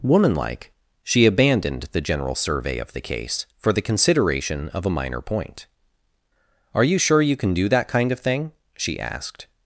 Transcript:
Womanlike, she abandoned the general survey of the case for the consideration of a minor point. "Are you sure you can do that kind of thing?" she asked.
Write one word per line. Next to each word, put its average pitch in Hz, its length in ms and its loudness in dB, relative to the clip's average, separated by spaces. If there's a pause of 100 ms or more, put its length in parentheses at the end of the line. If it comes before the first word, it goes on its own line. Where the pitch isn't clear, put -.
Womanlike, 113 680 2 (320)
she 117 240 4
abandoned 104 640 2
the 87 100 -2
general 71 320 -2
survey 67 460 -4
of 57 140 -10
the 67 80 -8
case - 440 -8 (140)
for - 120 2
the 101 120 0
consideration 80 880 0
of 87 160 -6
a 92 100 0
minor 64 260 -4
point. - 460 -8 (1040)
"Are 113 100 2
you 170 140 2
sure 156 240 4
you 143 160 0
can 95 160 0
do 92 160 0
that 123 180 2
kind 123 240 0
of 127 80 -4
thing?" 143 320 -4 (240)
she - 240 -6
asked. - 460 -10 (200)